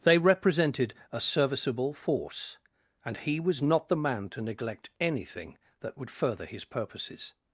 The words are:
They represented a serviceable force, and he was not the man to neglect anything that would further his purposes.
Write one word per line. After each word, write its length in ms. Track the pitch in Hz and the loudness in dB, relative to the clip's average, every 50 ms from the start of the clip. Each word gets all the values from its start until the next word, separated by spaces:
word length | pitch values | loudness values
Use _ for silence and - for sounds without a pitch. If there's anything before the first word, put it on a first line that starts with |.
| - | 8
They 140 | 170 170 | 6 6
represented 760 | 170 165 185 185 185 - 196 156 170 165 147 131 - 127 107 - - - _ | 8 8 6 4 6 4 2 4 4 2 2 2 0 -2 -2 -2 -14 -16 _
a 80 | - 117 | -6 -4
serviceable 720 | - - - 160 139 131 139 127 - 139 117 120 127 143 | -4 0 2 2 2 2 2 -2 -2 -2 -2 -2 -2 -4
force, 680 | 151 - - - 147 101 73 - - - - - - _ _ _ _ _ _ _ _ _ _ | -4 -4 -2 0 0 0 -2 -6 -10 -12 -14 -14 -16 _ _ _ _ _ _ _ _ _ _
and 140 | 117 107 | -8 -8
he 220 | - - 156 147 160 | -4 -2 -2 -2 0
was 220 | 165 185 170 127 | 0 0 0 2
not 260 | 139 147 160 156 - | 2 4 4 2 4
the 80 | - 175 | 2 0
man 340 | 156 151 143 127 104 98 98 | 2 2 0 0 -2 -4 -8
to 120 | - - | -6 -6
neglect 480 | 110 113 104 - 117 113 107 - - - _ _ | -6 -6 -6 -4 -6 -8 -8 -8 -16 -20 _ _
anything 580 | 170 170 156 117 87 - - 90 80 - - _ _ _ _ _ | -2 -2 -2 -4 -6 -8 -12 -12 -12 -12 -16 _ _ _ _ _
that 160 | - 113 - | -10 -10 -8
would 120 | - 131 110 | -10 -12 -12
further 360 | - - 131 127 107 - 85 | -4 -2 0 0 0 -4 -10
his 180 | - 110 98 - | -12 -10 -14 -14
purposes. 720 | _ - 123 107 - - 98 - - 127 117 - - _ _ _ _ | _ -6 -6 -6 -6 -8 -12 -12 -12 -12 -14 -16 -18 _ _ _ _